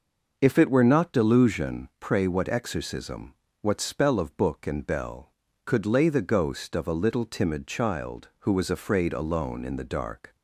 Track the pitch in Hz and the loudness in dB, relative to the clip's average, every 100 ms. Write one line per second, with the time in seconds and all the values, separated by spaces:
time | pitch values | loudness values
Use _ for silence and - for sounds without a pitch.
0 | _ _ _ _ 135 165 160 131 120 151 | _ _ _ _ 4 6 4 6 6 6
1 | 175 131 110 123 123 90 67 62 65 _ | 2 2 4 6 4 2 -6 -6 -12 _
2 | - 107 95 90 87 120 - 85 - 69 | -2 0 2 0 -2 -4 -4 -8 -6 -10
3 | - 58 57 _ _ _ 104 101 - - | -10 -12 -14 _ _ _ -4 -2 -4 0
4 | 143 113 80 - 92 73 - 73 71 76 | 2 2 -2 0 -2 0 -6 -6 -4 -4
5 | 60 60 69 _ _ _ - 120 101 123 | -4 -12 -20 _ _ _ -2 -2 2 2
6 | 165 143 90 104 73 - - 87 78 82 | 2 0 0 0 0 -4 -6 -6 -4 -2
7 | 110 120 113 - 90 76 69 - 117 82 | 0 -2 -6 -2 -2 -2 -8 -4 -4 -4
8 | 62 60 - _ - 95 90 87 - 101 | -8 -12 -18 _ 0 0 0 -4 0 0
9 | 85 65 78 82 67 60 64 67 62 76 | 0 -2 -2 -2 -2 -6 -8 -8 -6 -6
10 | 57 57 - _ | -6 -10 -20 _